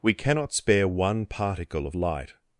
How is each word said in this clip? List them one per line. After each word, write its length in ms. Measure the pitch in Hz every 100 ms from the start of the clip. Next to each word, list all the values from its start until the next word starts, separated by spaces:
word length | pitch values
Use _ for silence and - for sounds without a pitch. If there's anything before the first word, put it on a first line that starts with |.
We 120 | 110
cannot 360 | 107 135 151 143
spare 360 | - - 101 98
one 400 | 90 92 110 104
particle 600 | - 101 92 85 78 71
of 120 |
light. 400 | 87 87 73 64 - _